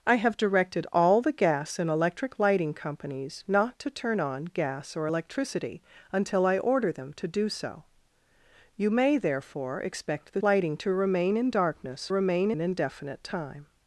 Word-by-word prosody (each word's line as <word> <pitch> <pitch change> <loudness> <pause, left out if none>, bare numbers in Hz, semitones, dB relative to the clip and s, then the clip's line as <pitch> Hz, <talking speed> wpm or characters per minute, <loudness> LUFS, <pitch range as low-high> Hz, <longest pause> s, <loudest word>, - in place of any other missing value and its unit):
"I 235 - +7
have 235 -2 +2
directed 185 -5 +2
all 175 +6 +6
the 310 - +2
gas 160 - +1
and 170 -2 0
electric 170 +12 0
lighting 195 -7 +3
companies 145 -2 -8
not 200 +5 +2
to 290 - -5
turn 230 -6 -2
on 140 -2 -3
gas 155 -4 -4
or 155 -1 -2
electricity 165 - -4 0.3
until 190 -1 +2
I 190 0 +4
order 250 -1 +2
them 135 -1 -11
to 185 - -7
do 205 +5 -1
so. - - -7 0.9
You 210 0 +1
may, 260 +5 +5
therefore, 135 - -3
expect 155 -5 -6
the 195 - -1
lighting 195 -7 +3
to 190 +5 -1
remain 190 +1 +2
in 255 +2 +1
darkness 150 - -2
remain 190 +1 +2
an 225 - -2
indefinite 160 -6 -4
time. 150 -5 -8
185 Hz, 165 wpm, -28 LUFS, 155-205 Hz, 0.9 s, I